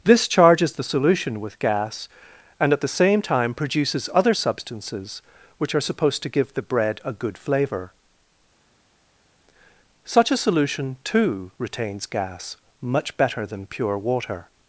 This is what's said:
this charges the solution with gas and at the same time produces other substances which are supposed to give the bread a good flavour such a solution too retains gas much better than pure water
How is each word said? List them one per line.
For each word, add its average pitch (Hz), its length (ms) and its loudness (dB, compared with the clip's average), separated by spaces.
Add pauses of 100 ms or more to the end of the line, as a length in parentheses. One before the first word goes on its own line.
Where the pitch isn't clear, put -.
this 226 240 6
charges 170 480 6
the - 100 -6
solution 139 580 0
with 104 180 -10
gas 107 480 -2 (520)
and 143 120 2
at 139 80 2
the 139 80 -4
same 202 340 2
time 120 320 -2
produces 147 600 -4
other 202 200 4
substances 107 880 -6 (360)
which 151 180 -4
are 143 60 2
supposed - 420 0
to 139 60 -6
give 135 240 0
the 131 80 -4
bread 110 420 0
a 135 80 -6
good 104 260 -6
flavour 135 540 -2 (2250)
such - 260 4
a 269 60 2
solution 143 680 0
too 113 560 -2
retains 104 480 -6
gas 92 500 -6 (240)
much 127 360 -2
better 123 280 0
than 98 220 -10
pure 101 320 -4
water 110 480 -4 (220)